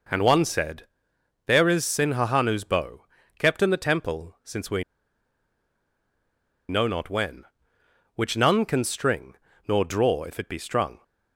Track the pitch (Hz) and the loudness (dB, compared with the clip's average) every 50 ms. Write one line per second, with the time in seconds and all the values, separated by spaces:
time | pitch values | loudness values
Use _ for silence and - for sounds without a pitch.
0 | _ - 107 95 98 117 143 165 165 - - 92 80 78 76 - - _ _ _ | _ -4 -2 2 6 6 6 6 4 2 0 -2 -4 -4 -6 -14 -18 _ _ _
1 | _ _ _ _ _ _ _ _ _ - 120 147 170 170 175 170 - - - - | _ _ _ _ _ _ _ _ _ 2 4 4 4 4 2 0 -2 -2 -2 0
2 | 147 151 135 123 123 113 127 135 123 117 110 104 95 _ 95 87 71 60 60 - | 0 0 0 0 0 0 0 0 2 0 0 -2 -2 _ -2 -2 -2 -4 -12 -20
3 | _ _ _ _ _ _ _ _ - 160 - - 202 196 185 180 - 151 151 160 | _ _ _ _ _ _ _ _ 0 0 2 2 0 0 0 0 0 -2 -2 0
4 | - - 80 80 82 85 - _ _ - - 104 - - 104 95 90 _ _ _ | -2 -4 -6 -6 -8 -16 -20 _ _ -10 -8 -8 -6 -4 -4 -4 -4 _ _ _
5 | _ _ _ _ _ _ _ _ _ _ _ _ _ _ _ _ _ _ _ _ | _ _ _ _ _ _ _ _ _ _ _ _ _ _ _ _ _ _ _ _
6 | _ _ _ _ _ _ _ _ _ _ _ _ _ - 90 101 117 113 98 85 | _ _ _ _ _ _ _ _ _ _ _ _ _ -2 0 0 0 0 -2 -4
7 | 78 - 92 110 107 82 65 62 - _ _ _ _ _ _ _ _ _ _ _ | -6 -4 -2 -2 -2 -4 -6 -16 -20 _ _ _ _ _ _ _ _ _ _ _
8 | _ _ _ - 113 - - 113 120 143 190 220 220 - - 131 120 - - - | _ _ _ -4 -4 -2 2 4 4 4 4 4 2 0 0 -2 -2 -2 -6 -2
9 | - 139 110 69 64 65 - _ _ _ _ _ _ - 104 104 95 82 90 104 | 0 0 0 0 -6 -18 -20 _ _ _ _ _ _ 0 2 2 2 0 0 2
10 | 120 123 87 73 80 85 - - 101 _ - - - - - 120 101 67 60 - | 2 2 2 0 -4 -8 -8 -10 -10 _ -10 -10 -8 -4 -2 -2 -2 -2 -6 -16
11 | _ _ _ _ _ _ _ | _ _ _ _ _ _ _